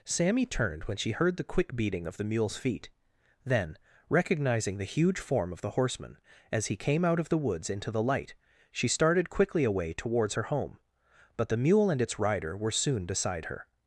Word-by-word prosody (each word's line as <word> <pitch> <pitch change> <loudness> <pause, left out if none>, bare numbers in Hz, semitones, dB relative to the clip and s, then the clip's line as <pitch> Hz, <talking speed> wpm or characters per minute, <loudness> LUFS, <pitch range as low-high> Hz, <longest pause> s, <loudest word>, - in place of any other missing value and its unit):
Sammy 205 +9 +3
turned 80 - -3
when 100 - -5
she 110 +1 -1
heard 175 +10 +1
the 155 - -3
quick 175 -1 -2
beating 100 -7 -2
of - - -9
the 105 - -4
mule's 110 0 -1
feet; - - -4 0.6
then, 105 -12 0 0.3
recognizing 140 - +2
the 95 -1 -6
huge 180 +5 +3
form 105 -10 -1
of 80 - -15
the 105 +3 -6
horseman, 120 - -1 0.3
as 110 -2 0
he 110 - -2
came 145 - +1
out 170 0 +3
of 165 - -3
the 165 - +3
woods 130 - -2
into 100 +3 -5
the 110 0 0
light, 130 +2 -1 0.4
she 125 - 0
started 165 +7 +4
quickly 195 -6 +2
away 95 -8 0
towards 115 +1 -1
her - - -1
home; - - -4 0.6
but 115 -1 -2
the 110 - 0
mule 195 - +5
and 145 -7 0
its 115 - -1
rider 100 -5 -1
were 110 +2 -2
soon 110 - +1
beside 95 +1 -2
her. - - -9
115 Hz, 205 wpm, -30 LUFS, 100-160 Hz, 0.6 s, mule